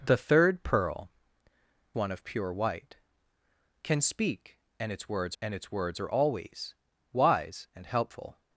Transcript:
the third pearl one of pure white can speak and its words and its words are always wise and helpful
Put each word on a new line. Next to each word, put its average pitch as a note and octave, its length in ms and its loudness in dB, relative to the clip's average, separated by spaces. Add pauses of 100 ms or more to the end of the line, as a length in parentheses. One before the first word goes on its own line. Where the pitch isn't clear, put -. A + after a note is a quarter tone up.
the B2+ 140 6
third F3 460 4
pearl F#2 480 0 (840)
one G2+ 160 -2
of F#2 100 -8
pure F#2+ 300 -6
white F#2+ 440 -4 (840)
can D3+ 180 0
speak - 580 -4 (200)
and A2 140 -4
its - 160 -10
words F2+ 320 -2
and G#2+ 140 -6
its - 160 -10
words F2+ 280 -2
are G2 100 -4
always C3 680 -2 (360)
wise A#2+ 640 2
and F#2 120 -14
helpful - 500 -4 (200)